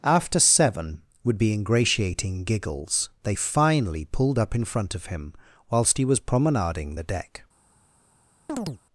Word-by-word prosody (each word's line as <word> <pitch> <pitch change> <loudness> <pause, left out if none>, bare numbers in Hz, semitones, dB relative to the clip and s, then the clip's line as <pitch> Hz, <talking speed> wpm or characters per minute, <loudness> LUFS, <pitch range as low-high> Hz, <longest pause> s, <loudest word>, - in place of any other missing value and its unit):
After 175 +1 +2
seven 85 - +5 0.2
would 120 -3 0
be 110 -1 +1
ingratiating 105 -3 0
giggles, 110 -2 -2
they 105 - -3
finally 130 - +1
pulled 130 - -1
up 110 -1 -2
in 115 -1 -2
front 105 -6 -5
of 90 +1 -10
him 75 -3 -11 0.3
whilst 115 +3 +3
he 135 - +2
was 135 -2 +2
promenading 95 - -1
the 85 +1 -9
deck. - - -9
110 Hz, 135 wpm, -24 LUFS, 90-130 Hz, 0.3 s, seven